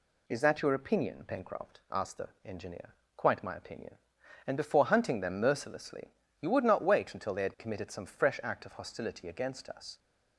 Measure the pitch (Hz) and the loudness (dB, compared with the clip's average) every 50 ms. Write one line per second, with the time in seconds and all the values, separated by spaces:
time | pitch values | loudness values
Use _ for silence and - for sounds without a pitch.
0 | _ _ _ _ _ _ 127 113 143 151 151 - - 143 135 135 - - 226 190 | _ _ _ _ _ _ -2 4 4 4 4 6 2 2 2 0 0 0 0 0
1 | 131 90 62 67 - - - 95 92 - - - - _ _ - _ _ - 95 | 0 -2 -4 -10 -8 -8 -8 -8 -8 -10 -10 -10 -10 _ _ -20 _ _ -2 -2
2 | 92 - - - 92 - _ _ _ 110 95 85 - 90 87 - - - - _ | -2 -2 -6 -10 -10 -12 _ _ _ -12 -10 -10 -10 -10 -10 -12 -14 -16 -20 _
3 | _ _ _ - - - 117 - - 95 85 82 - - - - - - - _ | _ _ _ 4 4 4 4 4 -2 -8 -8 -8 -10 -14 -14 -14 -14 -16 -18 _
4 | _ _ _ _ _ - - - - - 135 139 151 - - 147 131 - 196 233 | _ _ _ _ _ -20 -20 -10 -6 -4 -4 -4 -2 4 4 4 6 6 4 4
5 | 233 - 135 104 92 90 92 98 107 135 147 - - - 82 - - - - - | 4 2 -2 -2 -2 -2 -2 2 2 2 2 2 -4 -10 -12 -14 -14 -12 -14 -14
6 | - - _ _ _ _ _ _ - 165 233 285 247 233 208 - - 175 208 139 | -16 -16 _ _ _ _ _ _ -2 2 2 4 6 6 4 6 6 4 4 4
7 | 95 - - 98 - 107 95 98 98 95 - _ - 110 107 101 101 - - 113 | 4 -2 -10 -6 -4 -4 -2 0 -2 -2 -2 _ -6 -6 -4 -4 -6 -8 -8 -10
8 | 98 - - - 160 139 - - - 120 101 - - 98 - - 98 - - - | -10 -12 0 4 4 4 4 2 -6 -6 -6 -6 -10 -16 -14 -12 -12 -10 -8 -4
9 | 117 101 - - - - 85 - 127 131 135 - - - - - - - - _ | -4 -4 -4 -6 -10 -10 -4 -4 -4 -4 -4 -8 -12 -12 -14 -12 -12 -16 -16 _
10 | _ _ _ _ _ _ _ | _ _ _ _ _ _ _